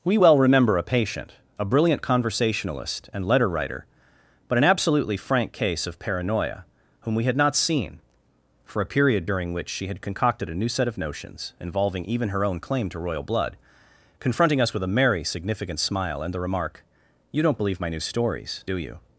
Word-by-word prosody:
We 190 +5 +3
well 170 -7 +9
remember 130 -7 +6
a 85 - 0
patient, 115 -1 -2 0.2
a 105 - -2
brilliant 150 +7 +4
conversationalist 115 - -1
and 95 -2 -5
letter 120 -1 +4
writer, 85 -3 -4 0.6
but 120 - +1
an - - +5
absolutely 150 - +4
frank - - 0
case - - -1
of 90 0 -9
paranoia, 95 +2 -2 0.4
whom 110 -1 -3
we 115 +2 0
had 125 0 +2
not 145 0 +4
seen 145 - +1 0.6
for - - -4
a - - -5
period 130 -11 +3
during 90 -3 -2
which 85 - -6
she 95 - -4
had 100 0 -8
concocted 100 -2 -1
a - - -8
new 110 +6 -1
set 125 +1 0
of 115 -1 -5
notions 75 -2 -8
involving 95 0 -2
even 120 +1 -2
her 100 0 0
own 95 -4 -2
claim 125 -1 -3
to 85 -1 -9
royal 85 -1 -4
blood, - - -2 0.6
confronting 145 +2 +3
us 115 - +3
with 105 - -4
a 95 +1 -2
merry, 130 -1 +3
significant 95 +1 -4
smile 95 -7 -1
and 85 +3 -4
the 90 - -5
remark, 90 0 -4 0.5
You 150 - 0
don't 160 -2 +3
believe 100 -3 -2
my 85 -2 -3
new 80 -1 -5
stories, 120 +5 -3
do 95 - -3
you?'' 85 -7 -9
105 Hz, 195 wpm, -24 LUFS, 90-125 Hz, 0.6 s, well